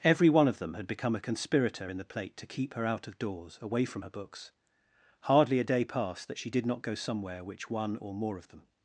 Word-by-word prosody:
Every 165 +1 +8
one 155 -2 +8
of 120 - +1
them 80 - -6
had 90 +2 -9
become 120 -3 -1
a - - -4
conspirator 115 -3 0
in 95 0 -6
the 95 - -8
plate - - -8
to - - -12
keep 135 +2 -5
her 115 -2 -2
out 115 -1 -2
of - - -14
doors, 90 -9 -7
away 120 +3 0
from 120 -6 -7
her - - -12
books; 100 -2 -12 0.7
hardly 135 -1 +6
a 125 - +3
day 125 -3 +2
passed 105 -9 -4
that - - -8
she - - -6
did 125 -2 0
not 120 0 -1
go 110 - -3
somewhere 100 -5 -5
which 100 +4 -10
one 110 -2 -2
or 100 -3 -10
more 105 0 -3
of 90 - -16
them. - - -22
115 Hz, 250 wpm, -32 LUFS, 100-125 Hz, 0.7 s, Every